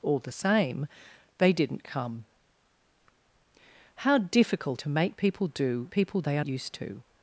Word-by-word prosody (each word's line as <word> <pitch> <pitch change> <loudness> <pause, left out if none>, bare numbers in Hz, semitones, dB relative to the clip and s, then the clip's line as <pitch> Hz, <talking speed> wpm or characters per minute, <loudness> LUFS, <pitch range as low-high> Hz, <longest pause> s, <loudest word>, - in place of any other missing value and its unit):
All 145 -1 +1
the 125 - -11
same, 185 - +1 0.5
they 185 0 +7
didn't 160 -6 -2
come. 120 -5 -7 1.7
How 280 +3 +4
difficult 190 - +2
to 145 +5 -7
make 160 +5 +1
people 195 -1 0
do 125 -4 -2
people 195 0 0
they 145 0 0
are 150 - +1
used 130 -2 -6
to! - - -10
150 Hz, 140 wpm, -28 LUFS, 135-195 Hz, 1.7 s, they